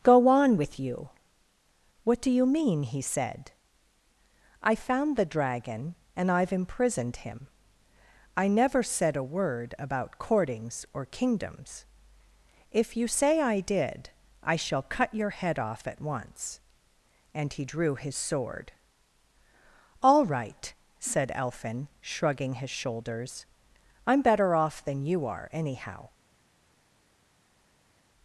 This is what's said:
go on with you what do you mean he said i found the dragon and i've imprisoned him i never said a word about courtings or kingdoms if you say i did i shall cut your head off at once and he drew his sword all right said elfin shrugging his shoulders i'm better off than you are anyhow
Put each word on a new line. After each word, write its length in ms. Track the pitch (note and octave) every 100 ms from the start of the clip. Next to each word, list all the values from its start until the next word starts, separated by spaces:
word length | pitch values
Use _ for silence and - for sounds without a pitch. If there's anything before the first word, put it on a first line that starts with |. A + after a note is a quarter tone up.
go 240 | - B3 B3
on 300 | C4+ C#4+
with 240 | G3 D3 -
you 300 | C3 A#2+ C#3 _ _ _ _ _ _ _ _ _
what 160 | - A#3+
do 100 | C4+
you 140 | B3
mean 380 | B3+ D4+ D4 D#3
he 180 | C3 C3+
said 500 | - - A2+ - - _ _ _ _ _ _ _ _ _ _ _
i 100 | G#3+
found 440 | A3+ - B3+ D4+ B3+
the 80 |
dragon 720 | F3 D#3+ C3+ B2 A#2+ A2 D3 F3 _
and 160 | - F3+
i've 220 | F3 F3+
imprisoned 640 | F#3 F3+ - B3 F3 A#2+ -
him 320 | A#2 A2+ C3+ _ _ _ _ _ - - _ -
i 100 | G3
never 340 | G#3 B3+ C4
said 360 | - - E3 C#3+
a 140 | C3
word 440 | E3+ F#3 A#2+ A#2+ -
about 440 | C3+ C3+ A#2+ -
courtings 680 | - A3 D3+ A2+ A#2 - -
or 100 | -
kingdoms 800 | C3+ - B3+ A3 - - C3+ - - - - - _ _ _ _ _
if 260 | G#3+ A#3 A3+
you 120 | A#3
say 340 | - C#4+ D#4+
i 180 | C4+ G3+
did 500 | F3+ G3 C3 - - _ _ _
i 120 | - E3
shall 280 | - C#3
cut 280 | - - B3
your 180 | A3 G#3
head 280 | - F3+ D3
off 300 | A2 A2 B2+
at 120 | -
once 600 | D3 C3 - - - - _ _ _ _ _ _ _
and 180 | D3+ D3
he 140 | -
drew 320 | C3+ D3+ E3
his 220 | C3 C#3 -
sword 560 | - D3 A#2+ - - _ _ _ _ _ _ _ _ _ _ - _ -
all 220 | C4 D4
right 500 | A3+ C3 G#2+ - - - _ _
said 320 | - D#3+ C3
elfin 520 | - B2+ - A2+ A#2+ C#3+ _
shrugging 540 | - - D#3+ C#3 C3+
his 160 | A#2+ C3
shoulders 760 | - C3+ A2+ A#2+ A2+ B2+ - - _ _ _ _ _ -
i'm 160 | C#4
better 340 | C4 G#3+ F#3+ E3
off 260 | D#3 -
than 220 | - C#3
you 200 | C#3 F3+
are 240 | B2 F2+ -
anyhow 560 | D#3 D#3 B2+ - F2+ - _ _ _ _ _ _ _ _ _ _ _ _ _ _ _ _ _ _ _ _ _